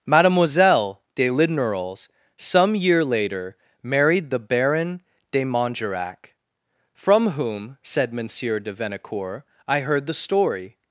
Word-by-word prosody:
Mademoiselle 165 - +5
de 130 -1 +2
Lignerolles, 125 - -1 0.3
some 185 +3 +4
year 175 -5 +3
later, 100 -7 -3 0.3
married 145 +6 +2
the 130 -1 -2
Baron 145 +10 -1 0.3
de 135 -1 +1
Montjerac, 115 -8 -4 0.6
from 215 +2 +3
whom, 115 - -6
said 120 -3 -1
Monsieur 115 -1 -3
de 105 0 -9
Venacour, 100 +1 -8 0.2
I 140 +1 +1
heard 140 0 -2
the 165 - -3
story. 120 - -1
130 Hz, 115 wpm, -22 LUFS, 105-165 Hz, 0.6 s, Mademoiselle